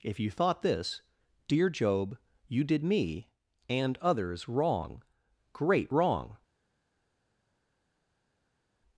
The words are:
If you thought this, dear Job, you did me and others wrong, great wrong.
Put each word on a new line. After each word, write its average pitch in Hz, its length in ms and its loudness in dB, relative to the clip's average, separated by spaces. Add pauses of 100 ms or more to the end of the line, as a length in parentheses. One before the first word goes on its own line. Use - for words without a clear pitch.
If 104 160 -6
you 107 120 0
thought 175 320 0
this, 98 400 -2 (440)
dear 170 220 4
Job, 101 480 0 (300)
you 123 160 0
did 147 200 0
me 139 500 -2 (360)
and 131 280 0
others 98 500 -2
wrong, 120 560 -2 (480)
great 151 420 0
wrong. 120 480 0 (2500)